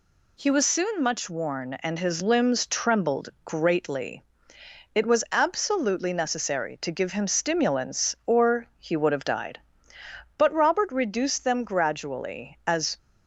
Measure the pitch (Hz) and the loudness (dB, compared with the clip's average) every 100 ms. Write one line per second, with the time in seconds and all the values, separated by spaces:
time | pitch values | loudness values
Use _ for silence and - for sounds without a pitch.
0 | _ _ _ _ 277 277 277 330 392 415 | _ _ _ _ 2 2 2 0 -2 0
1 | 247 240 - 165 156 135 127 135 165 165 | 0 -2 -6 -4 -4 -4 -6 -6 -4 -2
2 | 180 165 190 240 247 240 - - 233 220 | -2 0 2 4 4 0 -2 -2 2 2
3 | 160 135 - _ - 160 165 175 - 135 | 2 -2 -6 _ -8 0 2 2 -2 -8
4 | 95 - _ _ - - - - - 214 | -8 -12 _ _ -20 -20 -20 -20 -2 -2
5 | 220 233 - 202 302 - - 415 233 185 | 2 2 2 0 0 0 -2 0 0 0
6 | 180 180 156 160 - 139 92 - - 160 | -2 -2 -2 -4 -2 -2 -4 -6 -8 -2
7 | 185 196 202 - - 339 214 135 131 - | -2 -2 -2 -2 0 2 2 2 -2 -4
8 | - - - 233 233 240 233 _ - 160 | -4 -4 2 4 4 2 -4 _ -4 0
9 | 151 143 135 113 98 - _ _ _ - | 2 0 -2 -4 -6 -14 _ _ _ -20
10 | - - - - 294 311 302 339 403 262 | -18 -18 -20 2 2 6 4 4 0 0
11 | 233 208 269 - 254 247 233 185 156 151 | -2 0 -2 0 0 0 0 2 2 0
12 | 147 127 - 92 131 - - 165 151 - | -6 -6 -8 -10 -14 -6 -2 0 -2 -6
13 | _ _ | _ _